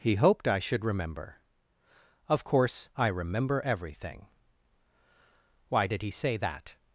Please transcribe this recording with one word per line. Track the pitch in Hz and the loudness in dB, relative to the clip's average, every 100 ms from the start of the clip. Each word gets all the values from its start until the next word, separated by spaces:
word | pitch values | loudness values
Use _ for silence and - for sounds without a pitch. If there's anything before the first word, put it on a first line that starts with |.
He | 117 | 2
hoped | 98 156 214 127 | 4 4 4 2
I | 95 | 0
should | - 117 | 0 -2
remember! | 110 98 82 80 - - _ _ _ _ _ _ _ _ - | 0 -2 -4 -8 -12 -16 _ _ _ _ _ _ _ _ -2
Of | 151 | -2
course | - 139 127 - - | 2 2 2 0 -4
I | - 117 | 0 0
remember | 90 85 101 131 139 | 0 -2 -2 0 -2
everything; | 135 101 85 73 85 - 98 _ _ _ _ _ _ _ _ _ _ _ _ _ _ | -2 -4 -4 -10 -12 -12 -20 _ _ _ _ _ _ _ _ _ _ _ _ _ _
why | 117 98 | 0 2
did | 101 | -2
he | 104 | -4
say | - 139 110 | -2 -2 0
that? | 92 71 - - _ | -4 -4 -16 -20 _